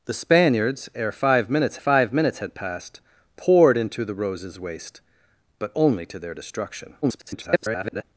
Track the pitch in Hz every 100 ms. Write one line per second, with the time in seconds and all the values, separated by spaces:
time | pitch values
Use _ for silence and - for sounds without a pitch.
0 | - 113 - 170 175 117 113 135 - 120
1 | 110 - 135 127 104 147 131 - - 139
2 | 117 135 151 - 101 - 95 90 - -
3 | _ _ _ - - 180 156 117 113 -
4 | 107 98 101 92 92 92 90 80 - -
5 | _ _ _ _ _ _ 104 156 156 98
6 | 85 92 85 78 - - 98 - - -
7 | 139 - - 101 - - - 90 101 98
8 | -